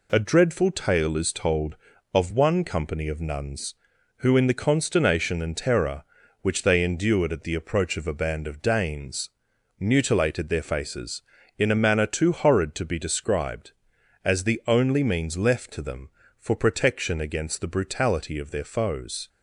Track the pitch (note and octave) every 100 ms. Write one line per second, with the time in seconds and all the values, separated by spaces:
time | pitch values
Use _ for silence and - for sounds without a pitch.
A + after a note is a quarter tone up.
0 | _ C3+ G#2+ D#3+ F3 - F#3 - - F2+
1 | D#2 D#2 E2 - E2+ D#2 D2+ - _ _
2 | _ F#2+ F2+ G#2 D3 F3 F3 E2+ D2+ D#2+
3 | D2+ D2+ D#2+ C#2+ C#2+ C#2 - - _ _
4 | _ _ B2+ C3 B2+ B2 - D#3 - F3
5 | B2+ E2+ - E2+ E2 D#2+ B2+ A#2 C#2+ C#2
6 | _ _ _ _ F#2+ - G2 F2+ F2 E2+
7 | G#2+ G2+ E2 D#2+ E2+ D#2+ - G#2 F2+ -
8 | D#2+ D2 D#2+ D#2 D2+ D2 A2+ A2+ E2+ D2
9 | C2+ - - _ _ _ _ _ G2 C3+
10 | B2 G#2+ D#2+ E2 D#2 E2 - D#2 D2 -
11 | A#1 - _ _ _ - G#2+ G#2+ A2 G#2+
12 | G#2+ - E3+ E3+ D#3 A#2+ D#2 - E2 E2+
13 | E2 - - F#2 C#2 A#1+ - _ _ _
14 | _ _ F#2+ F#2+ G2 A#2 - A#2 C3 C#3
15 | C3+ F2 D#2+ E2+ A2 B2 - - C#2+ B1+
16 | C2+ _ _ _ - A2 A#2 - C3 -
17 | - E2 D2+ D#2+ D#2+ - F2 F#2+ F#2+ -
18 | C3 D#2+ - D2+ D2 D2 C#2+ - A2 C#2+
19 | A#1 - - _